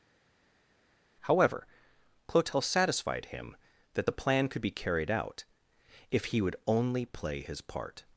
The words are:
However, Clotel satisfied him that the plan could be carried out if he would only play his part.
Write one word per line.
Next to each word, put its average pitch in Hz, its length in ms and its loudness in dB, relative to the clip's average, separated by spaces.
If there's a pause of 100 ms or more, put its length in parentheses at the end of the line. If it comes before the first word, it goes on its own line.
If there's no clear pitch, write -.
(1200)
However, - 440 4 (600)
Clotel 160 340 2
satisfied 143 640 0
him 60 300 -12 (380)
that - 140 0
the - 60 2
plan 135 360 2
could 127 140 -4
be 107 80 0
carried 82 400 -2
out - 340 -4 (680)
if 120 140 2
he 113 160 2
would 92 140 0 (100)
only 123 400 2
play 73 360 -6
his 76 200 -10
part. - 420 -10 (120)